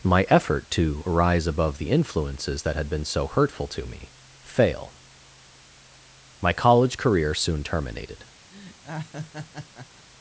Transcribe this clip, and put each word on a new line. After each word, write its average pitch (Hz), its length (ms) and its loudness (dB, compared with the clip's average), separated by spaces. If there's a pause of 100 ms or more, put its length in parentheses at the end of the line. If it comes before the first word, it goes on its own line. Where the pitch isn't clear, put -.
My 92 260 4
effort 76 420 2
to 76 320 0
rise 85 420 2
above 78 320 0
the 76 120 -6
influences 73 720 -2
that 76 140 -4
had 76 120 -4
been 76 160 -4
so 71 240 -4
hurtful - 400 0
to - 180 -10
me - 260 -16 (280)
fail. - 540 0 (1400)
My 87 140 4
college 123 460 4
career 82 340 2
soon 76 300 -2
terminated. - 640 -6 (1900)